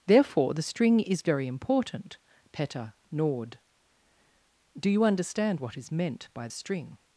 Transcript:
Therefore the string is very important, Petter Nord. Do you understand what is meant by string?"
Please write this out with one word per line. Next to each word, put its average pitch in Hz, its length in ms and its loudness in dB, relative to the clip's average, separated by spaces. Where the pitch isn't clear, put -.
Therefore 196 460 6
the 156 100 -4
string 233 360 4
is 190 220 0
very 139 260 0
important, - 680 -2
Petter 123 420 -6
Nord. 139 480 -2
Do 196 100 0
you 202 140 2
understand 202 560 0
what 120 180 -8
is 127 140 -12
meant 160 420 -4
by 117 160 -10
string?" 98 480 -10